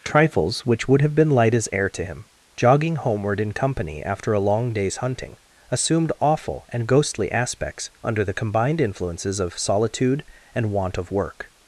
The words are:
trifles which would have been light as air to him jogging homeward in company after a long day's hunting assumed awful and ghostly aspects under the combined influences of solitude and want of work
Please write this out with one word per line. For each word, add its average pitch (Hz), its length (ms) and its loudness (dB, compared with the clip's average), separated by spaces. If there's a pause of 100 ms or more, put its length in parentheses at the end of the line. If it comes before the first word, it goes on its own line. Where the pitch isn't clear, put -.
trifles 113 600 2
which 117 220 0
would 139 140 6
have 147 140 2
been 156 140 6
light 117 240 4
as 117 180 0
air 98 180 0
to - 140 -6
him 80 220 -10 (320)
jogging 151 400 4
homeward 104 440 0
in 107 120 -2
company 95 500 -4
after 101 300 -2
a 104 80 2
long 107 320 0
day's 98 240 -2
hunting 127 400 -8 (340)
assumed 160 500 0
awful 139 500 0
and 120 160 -4
ghostly 127 440 2
aspects - 600 -4 (120)
under 110 220 -2
the 98 80 -4
combined 117 480 0
influences 98 580 -4
of 87 200 -4
solitude 127 680 0 (300)
and 110 160 -2
want 95 260 -2
of 92 140 -6
work 95 400 -4 (160)